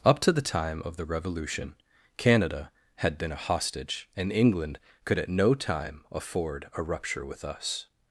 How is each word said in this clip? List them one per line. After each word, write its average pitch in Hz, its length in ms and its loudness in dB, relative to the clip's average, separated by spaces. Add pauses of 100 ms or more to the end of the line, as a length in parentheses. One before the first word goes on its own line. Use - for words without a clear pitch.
Up 143 180 6
to 180 100 6
the 156 100 0
time 80 420 -2
of 82 140 -8
the 85 80 -6
revolution, 82 680 -6 (420)
Canada 95 540 4 (260)
had 78 220 0
been 82 120 -4
a 73 120 -10
hostage, - 720 -4
and 95 140 -2
England 98 480 4 (260)
could 90 140 2
at 78 100 -4
no 98 240 4
time 76 580 -4
afford 80 640 -6
a - 60 -4
rupture 80 440 -6
with 69 200 -12
us. - 400 -8 (240)